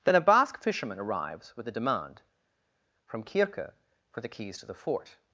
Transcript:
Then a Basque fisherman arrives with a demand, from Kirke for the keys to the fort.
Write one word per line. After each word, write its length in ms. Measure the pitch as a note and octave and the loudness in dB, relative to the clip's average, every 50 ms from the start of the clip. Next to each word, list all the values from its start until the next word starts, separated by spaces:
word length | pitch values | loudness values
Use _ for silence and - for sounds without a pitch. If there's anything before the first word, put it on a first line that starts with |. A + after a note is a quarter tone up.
| _ | _
Then 120 | - F#3 | 6 4
a 60 | F3+ | 6
Basque 420 | E3 G3 G#3 A#3+ C4+ B3+ - - - | 8 8 6 6 6 2 -4 -4 -4
fisherman 340 | A3+ G3 - - A2+ F#2+ | -4 -2 -2 -6 -8 -6
arrives 580 | F#2+ G2+ G#2 G#2 F2+ D2 D2+ D#2+ D#2+ - - _ | -6 -4 -2 -2 -2 -4 -6 -8 -12 -16 -18 _
with 120 | - A2 | -10 -10
a 100 | A#2+ G#2 | -8 -6
demand, 460 | A#2 A2+ C3+ B2+ F#2 D#2 C#2 C#2 - _ _ _ _ _ _ _ _ _ _ _ _ _ _ _ _ _ | -2 0 0 0 0 -2 -8 -14 -20 _ _ _ _ _ _ _ _ _ _ _ _ _ _ _ _ _
from 160 | _ - A2+ G#2+ | _ -10 -10 -10
Kirke 480 | - - G3 G3+ G3+ - - D2 - _ _ _ _ _ _ _ _ | -4 0 0 0 0 -2 -10 -10 -10 _ _ _ _ _ _ _ _
for 100 | - A#2 | -12 -10
the 60 | A2+ | -10
keys 320 | A2+ - - A2 G2 F#2 - | -10 -10 -12 -12 -12 -12 -14
to 80 | - | -14
the 80 | - F#2+ | -14 -16
fort. 420 | - - E3 C3+ - - - - _ _ _ | -10 -6 -4 -4 -4 -6 -12 -20 _ _ _